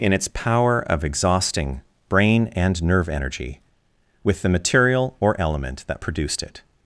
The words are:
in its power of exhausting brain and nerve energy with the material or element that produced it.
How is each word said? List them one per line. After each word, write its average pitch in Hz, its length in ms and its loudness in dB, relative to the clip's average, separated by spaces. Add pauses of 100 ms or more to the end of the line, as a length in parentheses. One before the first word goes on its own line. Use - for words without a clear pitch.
in 104 100 2
its 95 180 0
power 120 580 0
of 82 180 -2
exhausting 78 720 -2 (300)
brain 110 460 4
and 90 260 0
nerve 87 260 2
energy 65 540 -6 (640)
with 95 180 0
the 95 80 0
material 127 720 2
or 107 180 2
element 71 480 -4
that - 140 -8
produced 78 400 -6
it. - 220 -16 (220)